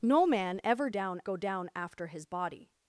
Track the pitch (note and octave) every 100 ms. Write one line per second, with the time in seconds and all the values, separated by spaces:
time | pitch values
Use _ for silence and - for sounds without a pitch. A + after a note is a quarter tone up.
0 | A3+ D4 F4+ A3+ F#3 F#3+ A3 A#3+ C#4 G3+
1 | F#3+ F3+ - F#3+ G3 F#3+ F3+ - F3 -
2 | E3+ D#3 D#3 F3+ F3 C#3+ - _